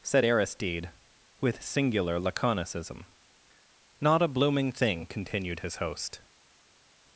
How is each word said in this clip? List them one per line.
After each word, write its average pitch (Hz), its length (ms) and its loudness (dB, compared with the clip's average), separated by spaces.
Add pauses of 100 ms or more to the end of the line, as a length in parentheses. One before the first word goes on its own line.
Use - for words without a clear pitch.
said 131 240 2
Aristide, 95 640 0 (500)
with 123 220 0
singular 104 560 0
laconicism. 92 840 -2 (960)
"Not 156 220 4
a 170 60 2
blooming 139 440 2
thing," 101 340 0
continued 92 540 -4
his 87 160 -6
host. - 440 -6 (960)